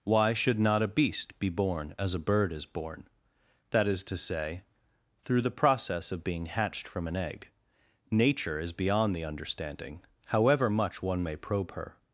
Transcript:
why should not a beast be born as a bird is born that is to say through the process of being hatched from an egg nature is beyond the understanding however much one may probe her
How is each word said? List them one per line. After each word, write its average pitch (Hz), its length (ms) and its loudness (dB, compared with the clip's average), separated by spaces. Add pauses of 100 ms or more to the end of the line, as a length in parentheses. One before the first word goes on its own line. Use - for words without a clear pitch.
why 110 300 4
should 113 240 2
not 107 240 4
a 110 60 2
beast - 500 -2
be 98 120 0
born 87 500 -2
as 95 160 -2
a 78 100 -4
bird 101 260 2
is 76 140 -8
born 80 420 -10 (640)
that 107 180 4
is 95 160 2
to 95 140 -4
say 80 460 -2 (600)
through 123 200 2
the 123 80 0
process 117 600 2
of 87 120 -6
being 85 240 -2
hatched 101 400 -4
from 85 200 -4
an 82 80 -4
egg 90 340 -6 (600)
nature 110 500 2
is 85 140 -6
beyond 101 420 2
the 82 80 -4
understanding 78 760 -8 (260)
however 120 440 4
much 104 320 -2
one 92 200 0
may 78 140 -4
probe - 380 -4
her - 240 -10 (160)